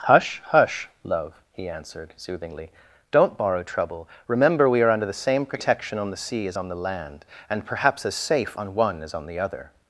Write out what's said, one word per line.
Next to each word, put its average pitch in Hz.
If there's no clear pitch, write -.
"Hush, -
hush, -
love," 82
he 92
answered, 80
soothingly; 82
"don't 160
borrow 95
trouble; 85
remember 143
we 123
are 117
under 110
the 98
same 135
protection -
on 101
the 95
sea 110
as 92
on 92
the 87
land, 87
and 104
perhaps -
as 101
safe -
on 98
one 101
as 78
on 80
the 85
other." 85